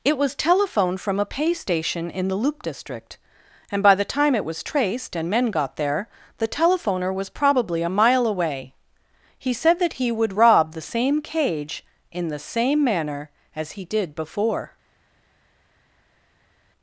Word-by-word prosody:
It 295 +1 +3
was 280 -1 0
telephoned 290 - +2
from 195 +1 -2
a 205 - 0
pay 310 +9 0
station 170 - -2
in 185 +1 -3
the 190 0 -1
loop 285 +8 -2
district, - - -9 0.5
and 200 0 -1
by 200 -1 +10
the 200 +1 0
time 290 +4 +2
it 225 - 0
was 160 0 -6
traced 255 - -2
and 165 0 -3
men 235 +3 +2
got 150 -8 -2
there, 150 +7 -2 0.3
the 225 - 0
telephoner 220 - +1
was 195 0 -4
probably 245 -13 +1
a 170 - -1
mile 235 +6 +4
away. 160 - -2 0.6
He 255 -1 -2
said 325 +8 +3
that 350 -3 +1
he 250 -2 -1
would 220 -3 -1
rob 220 -9 +6
the 160 - -8
same 270 - 0
cage 170 - -3 0.3
in 175 -1 -4
the 150 -1 -5
same 255 - 0
manner 150 - -1 0.2
as 155 0 -6
he 195 -2 -9
did 180 -5 -3
before." 205 +8 -3
205 Hz, 165 wpm, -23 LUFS, 170-260 Hz, 0.6 s, by